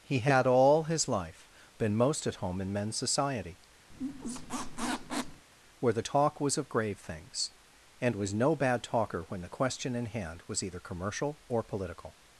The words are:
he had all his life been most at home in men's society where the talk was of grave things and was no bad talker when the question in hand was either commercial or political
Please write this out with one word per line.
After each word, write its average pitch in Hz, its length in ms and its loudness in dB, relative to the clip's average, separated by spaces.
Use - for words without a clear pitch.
he 139 180 0
had 131 280 4
all 135 360 8
his 156 240 -2
life 92 420 -4
been 104 180 2
most 131 300 2
at 117 100 -2
home 92 240 -4
in 95 140 -4
men's 104 240 -2
society 127 600 -2
where 117 140 4
the 110 80 0
talk 143 400 2
was 143 160 0
of 143 120 -4
grave 110 300 0
things - 540 -8
and 120 160 2
was 98 160 0
no 123 240 4
bad 127 260 2
talker 101 460 0
when 98 120 -6
the 90 80 -10
question 127 480 -2
in 120 100 -2
hand 87 400 -8
was - 160 -4
either 90 180 -6
commercial 101 680 -4
or 117 140 2
political 90 540 -8